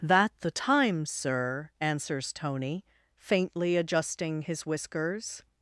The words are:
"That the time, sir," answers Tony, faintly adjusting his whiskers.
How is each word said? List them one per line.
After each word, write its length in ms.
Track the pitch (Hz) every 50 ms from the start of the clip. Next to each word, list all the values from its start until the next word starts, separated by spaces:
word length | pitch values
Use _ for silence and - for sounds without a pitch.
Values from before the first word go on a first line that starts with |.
"That 300 | 165 156 185 190 202 220 _ _
the 100 | - 170
time, 560 | - - - - 277 294 269 226 185 160 151
sir," 680 | - - - - 139 131 127 123 127 131 139 151 151 _ _
answers 520 | 156 151 151 147 - - 156 135 131 -
Tony, 540 | - - - 147 139 131 131 135 156 185 _ _ _ _ _ _ _
faintly 600 | _ - - 214 185 185 - _ 170 175 175 175
adjusting 680 | 175 170 165 175 160 156 - - - 180 160 156 156
his 260 | 147 - 165 - -
whiskers. 760 | 156 156 151 - - - 160 156 165 190 220 226 - - - - _ _ _